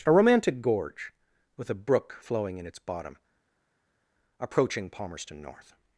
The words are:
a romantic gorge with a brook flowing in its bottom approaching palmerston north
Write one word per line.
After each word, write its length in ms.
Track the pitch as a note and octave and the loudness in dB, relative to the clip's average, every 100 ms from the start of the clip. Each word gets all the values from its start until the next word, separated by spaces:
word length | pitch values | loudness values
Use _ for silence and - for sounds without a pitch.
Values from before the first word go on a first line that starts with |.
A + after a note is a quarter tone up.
a 80 | - | 6
romantic 500 | F3 A3+ A#3+ F3+ B2+ | 6 8 6 2 0
gorge 520 | A#2+ G#2 D2+ - - _ _ _ _ - | 0 0 -2 -10 -16 _ _ _ _ -12
with 120 | A#2+ | -8
a 60 | |
brook 420 | G2+ G#2 B2+ - - | -6 2 0 0 -20
flowing 400 | - A#2 G2+ F#2 | -6 -4 -4 -6
in 80 | E2+ | -12
its 100 | - | -12
bottom 400 | - F2 D#2 - _ _ _ _ _ _ _ _ _ _ _ _ | -8 -8 -8 -16 _ _ _ _ _ _ _ _ _ _ _ _
approaching 500 | B2 - C3 A2+ F#2 | -2 0 0 -2 -8
palmerston 500 | - G2 D#2+ - D2+ | -10 -10 -10 -14 -14
north 360 | C#2+ - - _ _ | -14 -16 -20 _ _